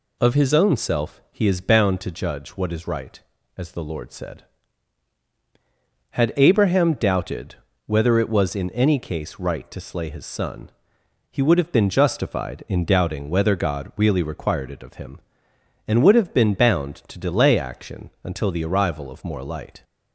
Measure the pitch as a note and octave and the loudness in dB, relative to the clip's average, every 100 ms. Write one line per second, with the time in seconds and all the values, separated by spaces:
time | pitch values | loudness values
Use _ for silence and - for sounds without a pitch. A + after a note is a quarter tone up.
0 | _ _ A#2+ C3+ C3+ D3+ G3+ B2 - D#2+ | _ _ 0 2 2 4 4 2 0 -2
1 | D2 - _ _ G#2 F#2 - A2 G2+ F#2 | -4 -10 _ _ 0 0 4 4 4 0
2 | F#2 D#2+ F2+ D2 C#2+ - F2+ E2 E2 D2+ | -6 -6 -4 -6 -10 -6 -4 -4 -4 -6
3 | C2+ - _ _ _ - F2 - D#2 D2+ | -8 -18 _ _ _ -12 -8 -8 -6 -8
4 | B1 - G1+ - _ _ _ _ _ _ | -10 -12 -14 -14 _ _ _ _ _ _
5 | _ _ _ _ _ _ _ _ _ _ | _ _ _ _ _ _ _ _ _ _
6 | _ - A#2 - C#3 G3 G3 F#3 E3+ C#3+ | _ -2 0 4 4 6 2 4 2 2
7 | G2+ F#2 - A#1+ C#2 - _ _ - G#2+ | 0 0 -2 -8 -10 -18 _ _ -2 2
8 | A2+ A2+ A2 G#2 F#2+ G2+ F#2 - C3+ C#3+ | 4 2 2 2 0 -2 -4 0 2 0
9 | - E2 D2+ - F2+ D3 - F#2+ - F2+ | -2 -6 -6 -4 -4 -4 -6 -12 -8 -6
10 | D#2+ D2 - - E2 G#1+ A1 _ _ _ | -6 -8 -12 -8 -6 -8 -16 _ _ _
11 | _ _ _ - C#3 E3+ D#3+ A#2+ G2+ C3 | _ _ _ -2 4 2 4 2 2 4
12 | C#3 - - C2+ G1+ C2 - F2+ E2+ F#2 | 2 0 -6 -4 -6 -10 -2 -2 2 2
13 | E2+ D2 C#2+ F2+ G2+ F#2+ D#2+ C#2+ C#2 - | 2 -2 -2 0 2 2 -2 -4 -8 0
14 | G#2+ F#2+ D2+ D2+ - E2 C2 C#2 B1 - | 2 2 -2 -4 -2 -2 -4 -12 -14 -14
15 | B1+ C#2+ _ _ _ _ _ _ - A2 | -14 -14 _ _ _ _ _ _ 0 4
16 | D#3 A3+ F#3 - G#2+ G2 A#2+ E2+ C#2 C#2 | 6 6 2 2 2 4 2 2 -4 -12
17 | - F#2 F2+ F2+ C#3+ G#2 C2 A#1+ - D#2 | -16 -8 -4 2 2 2 -2 -10 -14 -14
18 | - _ F2+ F2+ G2+ E2+ D#2+ F#2+ F#2+ D#2 | -16 _ -10 -4 -2 -2 -2 0 0 -4
19 | C#2 C2 F2 C#2+ C2+ D#2 - - _ _ | -12 -10 -8 -8 -8 -10 -10 -20 _ _
20 | _ | _